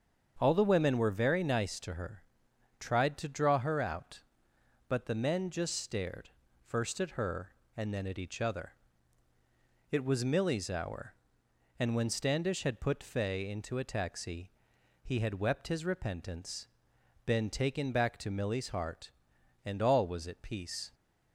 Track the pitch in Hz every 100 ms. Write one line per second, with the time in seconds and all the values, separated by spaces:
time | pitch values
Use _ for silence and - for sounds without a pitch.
0 | _ _ _ - 127 180 208 185 151 123
1 | 110 98 123 180 165 120 101 - - 85
2 | 87 107 _ _ _ _ _ _ - 123
3 | 143 147 151 139 147 143 131 151 107 80
4 | - - _ _ _ _ _ _ _ 123
5 | - 113 131 180 185 170 170 - - 107
6 | 90 - - _ _ _ _ 117 117 -
7 | 180 - 101 87 90 _ _ - 107 101
8 | 95 92 90 - 113 95 - _ _ _
9 | _ _ _ _ _ _ _ _ _ 147
10 | 131 131 127 160 190 113 90 87 85 53
11 | - _ _ _ _ _ _ _ 120 117
12 | 117 - 139 151 175 185 143 113 139 139
13 | - 127 98 95 98 104 - 123 135 107
14 | 87 - - 85 90 _ _ _ _ _
15 | - 123 110 98 107 139 - 165 170 185
16 | 110 87 90 85 - - - _ _ _
17 | _ _ - 113 107 - 135 143 139 120
18 | 120 - 110 98 101 123 - 95 80 85
19 | - _ _ _ _ _ 101 98 113 135
20 | 90 87 87 87 - 107 85 - - _
21 | _ _ _